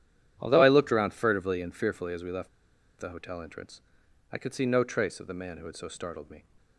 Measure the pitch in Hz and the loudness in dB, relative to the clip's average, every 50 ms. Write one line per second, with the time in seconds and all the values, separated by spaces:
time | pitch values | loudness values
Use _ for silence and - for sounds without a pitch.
0 | _ _ _ _ _ _ _ - - 117 131 - 135 135 139 147 139 - 120 110 | _ _ _ _ _ _ _ -10 0 4 6 8 8 10 8 8 6 6 2 2
1 | 104 95 - - - 113 104 98 90 95 92 90 87 87 - - 110 107 95 - | 2 0 -2 0 2 2 2 2 0 -2 -2 -2 -4 -8 -6 -2 -2 -2 -2 -2
2 | 90 87 87 85 87 90 90 92 90 _ _ _ _ _ _ _ _ _ _ _ | -8 -8 -6 -6 -8 -6 -6 -8 -8 _ _ _ _ _ _ _ _ _ _ _
3 | - 90 85 85 - - 90 87 82 78 - - - - - - _ _ _ _ | -12 -10 -10 -12 -12 -10 -10 -10 -10 -12 -14 -16 -16 -16 -20 -20 _ _ _ _
4 | _ _ _ _ _ _ - - - 127 - - 135 123 123 127 120 123 - 123 | _ _ _ _ _ _ -12 -10 -10 -8 -4 -2 -2 2 2 2 2 2 0 -2
5 | 107 87 - - 95 92 90 90 92 90 85 85 82 82 - - - 82 - - | -2 -2 -4 -10 -10 -10 -8 -8 -8 -10 -10 -10 -12 -12 -12 -12 -14 -14 -10 -10
6 | - 87 80 80 73 78 78 76 _ _ _ _ _ _ _ | -10 -10 -10 -12 -14 -16 -18 -20 _ _ _ _ _ _ _